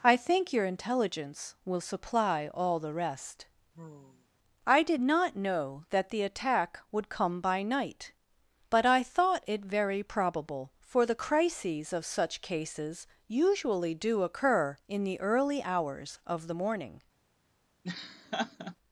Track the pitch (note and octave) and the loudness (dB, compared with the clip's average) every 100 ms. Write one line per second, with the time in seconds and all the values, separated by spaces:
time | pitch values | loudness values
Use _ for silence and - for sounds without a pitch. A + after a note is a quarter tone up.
0 | B3 B3 - F#4 F4+ B3 F#3+ F#3 G3+ B3+ | 6 4 4 2 4 0 0 -2 -2 0
1 | G3+ - C#3 D3+ - - - F3+ - F#3+ | 0 -2 -8 -10 -14 -12 -4 -4 -4 -8
2 | - A#3 G#3 D#3+ D3 - F3+ E3 D3+ D#3 | -2 0 2 0 -2 -2 0 0 -2 -2
3 | E3+ C3+ - - - _ _ E3 D#3+ D3 | -2 -4 -12 -16 -20 _ _ -18 -18 -18
4 | C3+ C3 _ _ _ _ - C4+ D#4+ D4+ | -20 _ _ _ _ _ 4 4 4 2
5 | B3+ D#4+ F4+ G3 G3 F3 C3+ C#3 D#3+ G3 | 2 2 2 -2 0 0 -2 -8 -2 -2
6 | F#3+ A3 G3 - C4 A#3 F3 - _ G#3 | 0 -2 -4 -2 0 0 0 -8 _ -6
7 | G3+ - F3+ F3 F#3 F#3+ G3+ C#4 F#3+ - | -6 -2 0 0 0 0 0 -2 -2 -8
8 | - _ _ _ _ _ _ A3+ B3 B3+ | -20 _ _ _ _ _ _ 4 6 4
9 | B3 - F#4 F#4 - G#3 G3 G#3 G3+ G3 | 2 2 4 2 -2 -6 -2 0 0 -2
10 | G#3 - F3+ E3+ D3+ C#3 C3+ _ _ B3 | -4 0 0 0 -6 -8 -8 _ _ 2
11 | A#3 A3+ - D4+ E4+ - F#3+ D3+ D3+ F#3 | 2 0 2 2 2 0 -4 -4 -4 -4
12 | - - E3+ - - E3 D#3 - D3+ E3+ | -4 -2 -2 -4 -4 -4 -4 -6 -8 -8
13 | - _ _ A#3 F4+ G4+ C#4 F#3 E3+ D#3+ | -16 _ _ 2 4 4 0 0 0 -2
14 | A3 A3 F3 - C4+ A3 C#3+ C#3 _ G3+ | 0 2 0 2 4 4 2 -4 _ -4
15 | G3 F#3+ G3 A#3+ C#4+ C#4+ - F3+ D3+ C3+ | -2 -2 0 2 2 -2 -2 -2 -2 -6
16 | C#3 - - E3+ E3 E3+ G3+ G#3+ B2 D#2+ | -12 -14 -6 -6 -4 -4 -2 -2 -8 -14
17 | _ _ _ _ _ _ _ _ F3+ - | _ _ _ _ _ _ _ _ -12 -12
18 | - - - - A3+ - - - _ | -16 -20 -8 -6 -6 -8 -16 -16 _